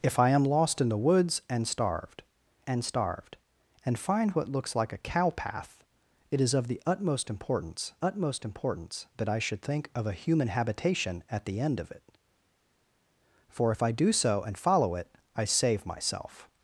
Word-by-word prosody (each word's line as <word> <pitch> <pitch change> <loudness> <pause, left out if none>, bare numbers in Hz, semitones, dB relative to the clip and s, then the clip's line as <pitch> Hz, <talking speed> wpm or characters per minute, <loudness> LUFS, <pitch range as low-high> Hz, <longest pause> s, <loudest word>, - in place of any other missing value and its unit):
If 130 - +2
I 125 +1 +7
am 140 0 +6
lost 155 +2 +3
in 125 - +4
the 110 - 0
woods 170 - +4
and 120 -3 -1
starved - - -2 0.4
and 125 -2 -2
starved, - - -3 0.5
and 120 -2 0
find 205 - +1
what 155 - 0
looks 135 -2 -3
like 110 -1 0
a 100 - -8
cow 175 - +1
path, - - -9 0.5
it 140 - 0
is 130 0 +4
of 130 -3 +2
the 125 - -5
utmost 175 - 0
importance 100 -6 -4
utmost 175 - -1
importance 95 -6 -6
that 110 - -2
I 105 +1 0
should 105 -2 -2
think 145 +4 -4
of 120 -3 -3
a 105 - -2
human 150 - +1
habitation 115 - -1
at 105 -2 -5
the 100 +1 -5
end 140 -2 0
of - - -8
it, - - -16 1.4
for 115 -2 +1
if 110 - -5
I 115 -1 +3
do 165 - +4
so 100 - +3
and 105 -3 -8
follow 85 - +4
it, 90 -1 -6 0.3
I 110 - 0
save 110 0 +3
myself. - - -5
125 Hz, 185 wpm, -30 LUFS, 110-155 Hz, 1.4 s, I